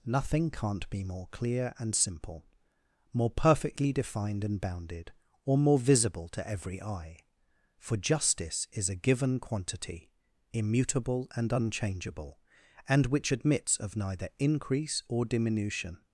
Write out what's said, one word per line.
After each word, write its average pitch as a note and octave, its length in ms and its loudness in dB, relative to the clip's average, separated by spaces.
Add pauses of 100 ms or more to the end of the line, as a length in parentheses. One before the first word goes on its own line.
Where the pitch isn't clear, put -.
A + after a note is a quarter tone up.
Nothing D3 440 2
can't G2+ 400 -4
be G2 140 -6
more F2+ 240 -8
clear A#2+ 500 -4
and A2+ 180 -2
simple, E2 500 -2 (680)
more A#2 160 2
perfectly C#3+ 640 2
defined G#2 500 -2
and G#2 160 -2
bounded, F2 520 -6 (340)
or C3+ 120 4
more D3 200 6
visible A#2 520 4
to - 180 -8
every F#2+ 340 -6
eye; F2 440 -10 (520)
for - 200 -2
justice - 760 0
is F#2+ 180 -2
a G2 60 -2
given B2+ 440 2
quantity, - 720 -6 (420)
immutable B2 840 0
and A2+ 180 0
unchangeable, G2 880 -2 (480)
and C3+ 200 6
which C#3 260 0
admits C#3 460 2
of G#2 180 -6
neither F#2+ 420 -4
increase C#3+ 680 -2
or A#2+ 180 0
diminution. A2 880 -2